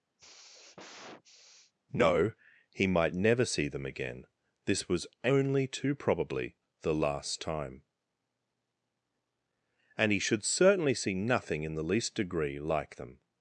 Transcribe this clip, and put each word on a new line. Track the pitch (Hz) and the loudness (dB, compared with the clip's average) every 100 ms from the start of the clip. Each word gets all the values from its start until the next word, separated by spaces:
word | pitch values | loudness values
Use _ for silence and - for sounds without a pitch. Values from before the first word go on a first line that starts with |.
| _ _ - - - - - - - - - - _ - - - _ _ _ | _ _ -20 -20 -20 -20 -20 -20 -20 -18 -18 -18 _ -20 -20 -20 _ _ _
No, | - 82 76 101 - - _ _ | 2 4 4 2 -2 -20 _ _
he | - 95 | 0 4
might | 87 82 | 4 4
never | 87 107 120 117 | 2 2 4 2
see | - 73 | 0 -2
them | 69 69 | -4 -8
again, | - 65 62 - _ _ _ - | -8 -8 -8 -16 _ _ _ -2
this | 98 - | -2 0
was | 87 - _ | -2 -2 _
only | 120 139 135 135 131 | 2 2 2 0 -2
too | - 135 147 | -4 -4 0
probably | - 85 73 67 62 _ _ _ | 0 0 0 -4 -6 _ _ _
the | 85 | -2
last | 78 73 71 - - | 0 0 -2 -6 -8
time; | - 78 69 65 _ _ _ _ _ _ _ _ _ _ _ _ _ _ _ _ _ _ _ _ _ - | -6 -6 -6 -12 _ _ _ _ _ _ _ _ _ _ _ _ _ _ _ _ _ _ _ _ _ 0
and | 107 | 2
he | 101 | 2
should | - 110 | 0 -2
certainly | - - 185 202 147 | -2 4 4 6 0
see | 117 107 92 | 0 -2 -2
nothing | 110 117 - 78 | 0 0 0 -4
in | 78 | -4
the | 78 | -4
least | 80 107 - | 0 0 -2
degree | - 92 85 73 71 | -4 -4 -2 -2 -4
like | 78 76 71 | -2 -2 -4
them. | - 64 64 _ _ | -12 -16 -16 _ _